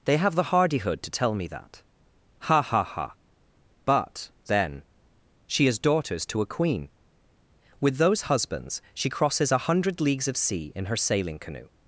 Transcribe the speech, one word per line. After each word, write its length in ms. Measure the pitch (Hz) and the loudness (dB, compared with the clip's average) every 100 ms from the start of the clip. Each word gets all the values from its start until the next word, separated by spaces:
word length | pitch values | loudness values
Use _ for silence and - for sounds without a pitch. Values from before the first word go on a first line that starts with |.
They 120 | - 151 | 2 2
have 180 | 190 | 2
the 80 | 165 | 0
hardihood 580 | 156 180 180 139 95 78 | 2 2 4 2 0 -4
to 80 | - | -6
tell 240 | - 120 | -2 0
me 120 | 107 85 | 0 -6
that. 360 | 78 - - _ _ _ _ _ _ | -8 -14 -20 _ _ _ _ _ _
Ha 200 | - 160 | 2 2
ha 220 | 131 110 | 4 0
ha! 320 | 92 - 69 - _ _ _ _ _ _ | 0 -6 -8 -10 _ _ _ _ _ _
But, 460 | - 135 - - - _ - | 0 2 0 -12 -16 _ -2
then, 360 | 104 85 71 - _ _ _ _ _ _ | 0 0 -6 -16 _ _ _ _ _ _
she 200 | - 135 | 2 2
is 120 | 113 | 4
daughters 460 | 151 156 - 85 - | 2 2 -2 -6 -4
to 140 | 107 | -2
a 60 | 104 | -2
queen. 440 | - 170 101 71 _ _ _ _ _ _ _ _ _ | 0 0 -2 -6 _ _ _ _ _ _ _ _ _
With 160 | 143 135 | 0 4
those 260 | 165 214 | 2 2
'husbands' 580 | - 139 - 73 62 - - | 0 -2 0 -6 -8 -12 -12
she 160 | - 139 | -6 -4
crosses 420 | - 147 - 139 | 0 0 2 2
a 140 | 131 - | 2 2
hundred 320 | 175 185 180 | 2 2 0
leagues 260 | 147 135 131 | 0 2 -2
of 100 | 123 | -2
sea 360 | - 92 76 | -2 -2 -4
in 120 | - 95 | -6 -2
her 100 | 113 | -2
sailing 420 | - 101 87 78 | 0 0 0 -6
canoe. 300 | - 67 58 _ | -10 -12 -14 _